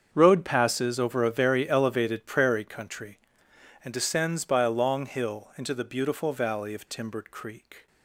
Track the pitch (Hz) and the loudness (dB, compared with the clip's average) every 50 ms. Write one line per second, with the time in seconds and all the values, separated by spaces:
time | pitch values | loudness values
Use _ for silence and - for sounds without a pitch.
0 | _ _ _ 147 160 180 196 175 - - 147 127 120 113 - - 127 120 120 127 | _ _ _ 8 8 8 8 6 2 0 2 2 2 2 2 0 -2 -2 0 -2
1 | 123 117 127 127 117 117 113 139 127 131 131 127 139 156 151 135 135 131 117 127 | -2 -2 0 0 0 0 2 2 2 2 2 0 0 0 2 2 2 2 2 0
2 | 117 110 113 110 _ - - 147 135 127 117 107 104 _ - - 110 98 - - | -2 -2 -2 -6 _ -2 0 2 2 2 2 -2 -4 _ -12 -14 -12 -12 -12 -14
3 | 113 104 104 _ _ _ _ _ _ _ _ - - - - - - 131 117 127 | -14 -16 -18 _ _ _ _ _ _ _ _ -20 -20 -20 -20 -16 -14 -8 -6 -4
4 | 117 - - 160 160 165 165 160 - - 139 127 123 117 117 117 120 131 135 139 | -4 0 0 0 0 0 -2 -6 -2 0 2 2 4 2 2 2 2 2 0 -2
5 | 143 127 - 139 123 110 104 107 104 - - - 131 - 139 120 120 110 - 127 | -4 -6 -4 -4 -4 -4 -4 -8 -14 -16 -14 -12 -8 -6 -6 -6 -6 -6 -4 -4
6 | 135 147 143 - - 156 139 127 123 110 110 104 104 104 107 104 - _ - - | -2 -2 -4 -4 -4 -6 -2 -2 -2 -2 -2 -4 -6 -8 -10 -12 -12 _ -12 -10
7 | 117 110 110 110 - - - - - 113 107 120 _ _ - - _ _ _ _ | -10 -8 -10 -10 -12 -12 -16 -14 -14 -14 -14 -16 _ _ -20 -20 _ _ _ _